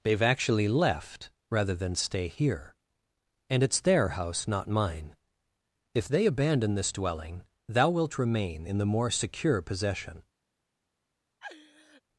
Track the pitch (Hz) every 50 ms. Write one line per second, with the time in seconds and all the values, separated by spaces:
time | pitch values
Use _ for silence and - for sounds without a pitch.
0 | _ 110 110 101 113 117 131 - - - 117 107 104 104 113 147 175 139 82 76
1 | - - - - - - _ _ _ _ 117 107 104 98 92 87 95 90 90 -
2 | - - - 95 87 85 - - 147 143 101 - - - _ _ _ _ _ _
3 | _ _ _ _ _ _ _ _ _ _ 131 127 135 135 - - - 180 190 160
4 | 107 92 - 92 87 85 87 - - - 107 98 - 104 104 107 107 92 80 78
5 | 76 73 - _ _ _ _ _ _ _ _ _ _ _ _ _ _ _ _ 123
6 | - - 135 175 220 214 135 117 139 156 156 131 110 104 104 98 95 - - 101
7 | 95 90 82 80 80 82 85 90 - _ _ _ _ - 107 120 131 165 175 170
8 | 165 151 - - 127 117 113 110 101 87 80 78 80 95 98 101 104 104 107 110
9 | 120 117 - - - 82 - - - 165 127 95 80 - 104 87 104 101 92 -
10 | - - 85 85 - _ _ _ _ _ _ _ _ _ _ _ _ _ _ _
11 | _ _ _ _ _ _ _ _ - - 339 311 302 302 294 302 311 302 302 277
12 | _ _ _